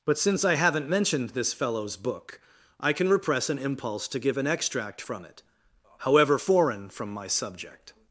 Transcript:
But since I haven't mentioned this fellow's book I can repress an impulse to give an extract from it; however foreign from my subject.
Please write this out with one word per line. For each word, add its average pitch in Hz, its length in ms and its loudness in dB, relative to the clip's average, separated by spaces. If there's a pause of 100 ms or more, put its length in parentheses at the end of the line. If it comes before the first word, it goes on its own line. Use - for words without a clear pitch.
But 147 120 2
since 196 260 0
I 180 120 4
haven't 151 340 2
mentioned 156 420 0
this 123 220 -4
fellow's 110 440 -4
book 98 420 -8 (400)
I 147 140 0
can 180 160 0
repress 151 400 2
an 143 100 -2
impulse 127 480 -4
to 135 120 -6
give 123 180 0
an 139 100 -2
extract 127 540 -4
from 98 260 -10
it; - 180 -20 (560)
however 143 380 6
foreign 127 540 2
from 104 220 -10
my 101 160 -8
subject. - 640 -8 (180)